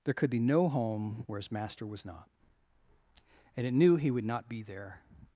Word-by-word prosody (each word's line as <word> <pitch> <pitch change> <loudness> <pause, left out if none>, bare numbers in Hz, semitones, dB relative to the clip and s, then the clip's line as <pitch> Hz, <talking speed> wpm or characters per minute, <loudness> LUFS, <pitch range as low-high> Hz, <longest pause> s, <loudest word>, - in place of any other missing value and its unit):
There 140 - 0
could 150 +1 0
be 120 -2 -1
no 155 +9 +4
home 110 -4 -3
where 105 - -8
his 100 -1 -9
master 110 +1 -7
was 105 -1 -10
not; - - -16 1.3
and 125 -1 -3
it 125 - -3
knew 170 +6 +8
he 150 -4 +1
would 125 -3 -2
not 120 +1 -4
be 115 -2 -9
there. 100 -2 -14
115 Hz, 200 wpm, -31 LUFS, 105-135 Hz, 1.3 s, knew